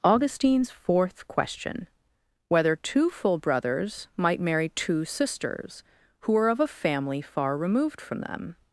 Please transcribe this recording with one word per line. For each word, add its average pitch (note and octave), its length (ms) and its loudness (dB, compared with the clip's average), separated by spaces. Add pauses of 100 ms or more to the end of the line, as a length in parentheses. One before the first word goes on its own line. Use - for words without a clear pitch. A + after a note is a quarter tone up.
Augustine's B3+ 680 4
Fourth - 560 0
Question., - 600 -4 (600)
Whether D#3+ 300 4
two D#4+ 320 0
full F#3+ 280 0
brothers D3 760 -2
might F3 240 0
marry E3 300 0
two D#3+ 340 -2
sisters, - 800 -6 (380)
who A3 160 2
are A3 100 2
of A#3 140 2
a D4+ 80 2
family C#3 520 -2
far C#3+ 360 -2
removed A3 420 0
from - 220 -8
them? - 340 -10 (180)